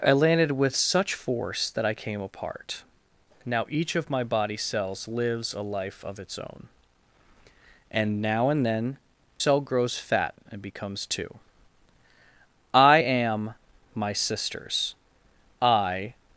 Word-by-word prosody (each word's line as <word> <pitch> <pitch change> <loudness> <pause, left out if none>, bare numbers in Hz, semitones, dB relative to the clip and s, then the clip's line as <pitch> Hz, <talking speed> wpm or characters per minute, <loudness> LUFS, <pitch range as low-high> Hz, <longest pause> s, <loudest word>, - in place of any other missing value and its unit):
"I - - +7
landed 160 +1 +5
with 135 -1 +1
such 185 +2 +4
force 125 -1 -2
that 110 - -3
I 105 - +1
came 105 -1 -7
apart. 95 - -9 0.6
Now 115 -2 -1
each 160 +3 -2
of 165 -2 -2
my 130 -3 -1
body 110 -3 -1
cells 95 -2 -3
lives 115 0 -2
a 100 - -7
life 100 -1 -7
of 100 +1 -10
its 95 -2 -9
own. - - -14 1.2
And 105 -1 0
now 110 +4 +2
and 145 -3 +2
then 115 +4 -2 0.4
cell 145 -1 +4
grows 125 -3 0
fat - - -1 0.2
and 105 - -13
becomes 100 +1 -7
two. - - -3 1.4
I 140 +4 +11
am 115 -6 +1 0.4
my 105 -1 -3
sisters, - - -1 0.7
I 95 +6 +2
115 Hz, 130 wpm, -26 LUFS, 105-135 Hz, 1.4 s, I